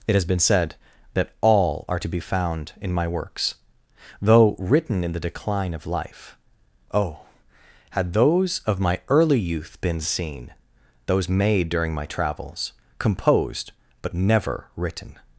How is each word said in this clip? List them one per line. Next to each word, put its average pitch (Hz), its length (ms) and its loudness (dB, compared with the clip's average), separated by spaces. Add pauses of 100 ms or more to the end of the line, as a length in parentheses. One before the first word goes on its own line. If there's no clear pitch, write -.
It 98 80 2
has 92 100 2
been 87 140 0
said, 90 360 2 (380)
that - 180 0 (100)
all 98 460 2
are 87 120 -2
to - 80 -6
be 85 120 -4
found 82 640 -4
in 95 100 -4
my 87 160 -2
works, - 480 -6 (680)
though 110 360 6
written 95 460 0
in 85 100 -2
the 85 60 -4
decline 92 540 -4
of 78 140 -8
life. - 500 -8 (560)
Oh! 98 280 -2 (720)
had 90 220 -4
those 165 520 2
of 98 140 0
my 90 200 0 (100)
early 151 300 4
youth 85 420 -4
been 82 200 0
seen, 71 520 -6 (520)
those 92 240 0
made 98 400 2
during 82 240 -2
my 76 120 -4
travels, - 680 -6 (260)
composed, 95 720 0 (300)
but - 140 -6
never 95 640 0
written! 82 440 -8 (180)